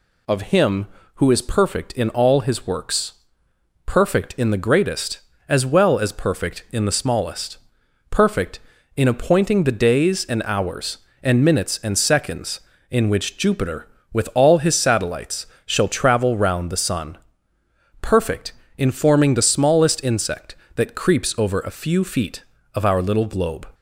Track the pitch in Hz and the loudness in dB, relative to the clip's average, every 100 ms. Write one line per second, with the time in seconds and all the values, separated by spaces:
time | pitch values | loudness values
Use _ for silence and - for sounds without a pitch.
0 | _ _ - 104 101 196 127 98 107 - | _ _ -4 -4 0 2 2 0 -6 -14
1 | _ - 135 120 - - 190 90 - - | _ 0 4 4 2 0 2 -2 -8 -4
2 | 110 120 123 139 117 117 - 87 - - | -2 2 4 4 0 -4 -4 -6 -4 -6
3 | - _ _ _ _ _ _ _ - 180 | -6 _ _ _ _ _ _ _ -2 0
4 | 196 107 - - 117 104 101 160 113 80 | 2 0 -4 -2 -2 0 2 0 0 -6
5 | - - _ _ - 143 131 165 196 117 | -8 -10 _ _ -2 -2 2 2 4 2
6 | 104 - 101 87 87 - - 117 104 - | -2 -2 -4 -4 -6 -8 -8 -2 -2 -2
7 | 127 117 87 - - - _ _ _ _ | -2 -2 -4 -8 -12 -14 _ _ _ _
8 | _ - 208 - - - - _ _ - | _ 2 2 2 -6 -8 -20 _ _ 0
9 | 131 120 - 180 196 202 139 110 117 127 | 0 0 2 2 4 2 0 2 2 4
10 | 170 190 - 113 107 101 92 90 - - | 0 -2 -4 -6 -4 -4 -4 -6 -10 -12
11 | _ _ 131 123 151 143 92 - 107 98 | _ _ 0 4 4 2 -2 -6 -4 -2
12 | - 147 - 85 - - _ _ _ 123 | 0 0 -2 -10 -10 -14 _ _ _ 0
13 | 110 101 - - 202 196 87 80 - _ | 2 0 -2 -2 -2 0 -4 -6 -14 _
14 | _ 113 - 123 139 165 160 - 131 110 | _ -4 -2 4 6 6 2 0 2 0
15 | 90 80 - - - _ - - 101 - | 0 -8 -10 -12 -12 _ -6 0 0 2
16 | 135 123 127 113 98 87 87 92 - 87 | 2 2 0 2 0 0 -4 -4 -4 -6
17 | 76 - _ _ _ _ _ _ _ - | -8 -16 _ _ _ _ _ _ _ -12
18 | - 220 - - - - _ - 131 - | 2 2 2 -8 -10 -18 _ -2 -2 2
19 | 151 147 143 120 - - 143 160 160 - | 4 4 4 4 2 2 2 4 2 0
20 | 131 110 - - - - _ - 113 - | -2 -2 -4 -8 -12 -20 _ -4 -4 -2
21 | - 147 - - 104 95 - - 156 180 | 0 2 0 -2 -2 -2 -6 -10 -2 -2
22 | 185 - 90 - _ _ _ - 101 95 | -2 -4 -4 -8 _ _ _ -2 0 0
23 | 92 107 110 95 85 76 - - | 0 -2 -2 -4 -4 -6 -14 -20